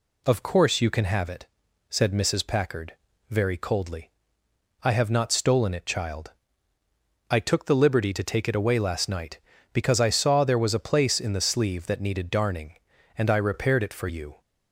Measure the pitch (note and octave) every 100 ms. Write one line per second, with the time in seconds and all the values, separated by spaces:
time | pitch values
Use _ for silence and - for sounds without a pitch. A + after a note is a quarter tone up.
0 | _ _ - A#2+ - F#3+ D3+ - A2+ -
1 | G2 G#2 F2 F2+ - _ _ _ _ -
2 | A2 G2+ G2 G2+ - A2 F#2 E2+ E2 -
3 | _ _ _ G#2+ G2 F2+ - G#2+ E2+ E2
4 | - _ _ _ _ _ _ _ C3+ A2+
5 | A2 A#2 A2+ - - B2+ G#2+ F2 - G2
6 | E2+ D2+ D#2 _ _ _ _ _ _ _
7 | _ _ _ A#2+ - E3 - C3+ D3 C3
8 | G#2 F#2+ G2 A2+ A2 G#2+ G#2+ A#2+ G2 F2
9 | - F#2 E2 - _ _ _ B2 B2 A#2
10 | A2+ - D3 C#3+ C3+ A#2+ A2+ A2 - D3+
11 | C3 - A2+ G2 - - G#2+ F2+ E2 G2
12 | G2 F#2 F2 G#2+ G#2 F2 D#2 - _ _
13 | _ - A2 G#2+ G2+ G2 C3+ C3 G#2 -
14 | F2+ E2 D2 - _ _ _